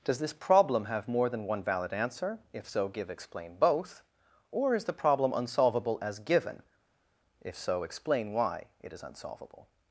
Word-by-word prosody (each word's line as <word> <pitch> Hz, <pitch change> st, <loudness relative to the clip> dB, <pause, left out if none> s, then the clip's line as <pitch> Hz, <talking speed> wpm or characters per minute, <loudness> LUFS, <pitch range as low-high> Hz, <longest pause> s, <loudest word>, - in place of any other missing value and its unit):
"Does 130 Hz, -, -1 dB
this 155 Hz, 0 st, -3 dB
problem 190 Hz, -, +5 dB
have 110 Hz, -1 st, -4 dB
more 120 Hz, 0 st, +2 dB
than 115 Hz, -3 st, -6 dB
one 105 Hz, -1 st, -3 dB
valid 90 Hz, 0 st, -2 dB
answer? 125 Hz, -, -3 dB
If -, -, -11 dB
so, 100 Hz, -, -1 dB
give 100 Hz, -, -8 dB
explain 85 Hz, +1 st, -11 dB
both. -, -, +2 dB, 0.5 s
"Or 260 Hz, +2 st, +1 dB
is 215 Hz, -, -3 dB
the 175 Hz, -, -2 dB
problem 140 Hz, -5 st, +3 dB
unsolvable 120 Hz, -1 st, +1 dB
as 105 Hz, 0 st, -6 dB
given? 105 Hz, -, 0 dB, 0.8 s
If -, -, -11 dB
so, 90 Hz, -, -2 dB
explain 105 Hz, -2 st, -2 dB
why 120 Hz, +2 st, -1 dB
it -, -, -14 dB
is -, -, -14 dB
unsolvable." -, -, -14 dB
120 Hz, 170 wpm, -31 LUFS, 105-150 Hz, 0.8 s, problem